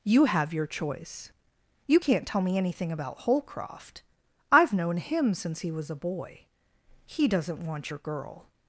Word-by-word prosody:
You 245 +8 +7
have 160 - +1
your 155 -1 -1
choice. 150 +1 -7 0.5
You 310 +4 +7
can't 295 -7 +3
tell 205 - -1
me 185 0 0
anything 180 -2 -2
about 150 -5 -7
Holcroft; 275 +4 -3 0.5
I've 300 0 +9
known 170 -3 0
him 285 - 0
since 165 -2 -6
he 175 - -4
was 160 -1 -7
a 160 - -6
boy. 175 +4 -7 0.6
He 300 -3 +1
doesn't 170 - -2
want 155 -1 -7
your 150 -2 -8
girl. 150 -2 -9
175 Hz, 165 wpm, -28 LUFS, 160-225 Hz, 0.6 s, I've